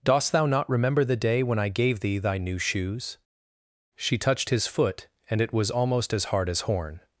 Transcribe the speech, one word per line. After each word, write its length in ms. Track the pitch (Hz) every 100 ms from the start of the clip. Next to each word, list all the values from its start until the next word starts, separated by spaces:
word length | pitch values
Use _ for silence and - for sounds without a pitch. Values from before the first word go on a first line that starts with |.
"Dost 280 | - 139 -
thou 160 | 165 151
not 220 | 135 147
remember 360 | 123 127 143
the 100 | 127
day 280 | 123 113 120
when 160 | 127 110
I 100 | 101
gave 300 | 98 123 110
thee 180 | 101 101
thy 220 | 101 95
new 180 | 90 92
shoes?" 640 | - 101 92 113 - - _ _ _ _ _ _ _
She 220 | - - 120
touched 320 | - 135 -
his 160 | 120
foot, 420 | - - 113 - - _ -
and 100 | 110
it 140 | 113
was 160 | 113 104
almost 420 | 120 123 123 -
as 140 | 107
hard 240 | - 98 90
as 120 | 87
horn. 400 | - 98 78 80 _ _